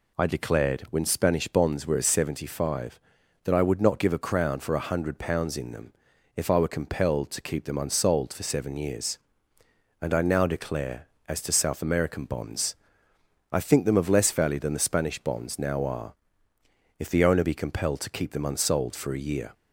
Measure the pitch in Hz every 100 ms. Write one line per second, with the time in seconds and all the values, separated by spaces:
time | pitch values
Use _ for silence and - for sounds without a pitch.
0 | _ - 85 80 - 80 69 65 - 78
1 | 82 - 90 82 - 92 85 73 71 73
2 | - - 76 71 73 - 82 67 60 -
3 | _ _ _ _ - 90 92 95 107 78
4 | 98 82 - 92 80 69 - 78 - 87
5 | 78 73 - 85 82 69 60 57 55 _
6 | _ _ _ - 85 87 80 - 71 -
7 | 90 73 69 - - 80 - 71 71 -
8 | 101 80 64 - - 76 67 71 76 60
9 | - - _ _ _ _ _ _ _ _
10 | 82 82 87 92 90 80 - 78 65 62
11 | - _ - - - - 80 69 80 85
12 | 80 - 65 64 53 57 - - _ _
13 | _ _ _ _ _ 92 - 147 98 104
14 | 87 101 101 - 78 71 73 73 - 85
15 | 80 - - 58 60 - 71 69 69 62
16 | 55 _ _ _ _ _ _ _ _ _
17 | 78 87 87 92 82 76 76 - 82 69
18 | - - 87 73 73 69 - 76 62 -
19 | 71 67 71 69 53 - _